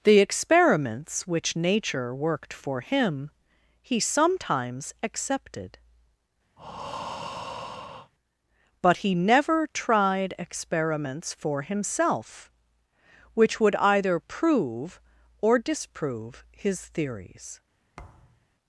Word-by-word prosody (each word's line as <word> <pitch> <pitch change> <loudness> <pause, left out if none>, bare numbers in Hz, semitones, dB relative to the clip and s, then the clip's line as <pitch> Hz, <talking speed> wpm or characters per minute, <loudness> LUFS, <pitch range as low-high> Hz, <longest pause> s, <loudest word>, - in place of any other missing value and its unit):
The 210 -1 +9
experiments 190 - +3
which 165 -1 -1
nature 165 - -1
worked 155 +1 -4
for 135 -3 -6
him 180 - -1 0.5
he 245 -4 -1
sometimes 175 - 0
accepted, 270 +5 -5 3.0
but 175 -2 +5
he 195 -3 0
never 285 - +4
tried 195 - +1
experiments 160 -3 -4
for 145 -3 -4
himself 205 - -2 0.8
which 225 0 +4
would 205 -2 +5
either 200 -3 +3
prove 170 - -1 0.4
or 235 +4 +5
disprove 140 - -6
his 195 -4 -4
theories. 125 - -9
185 Hz, 80 wpm, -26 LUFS, 145-225 Hz, 3.0 s, The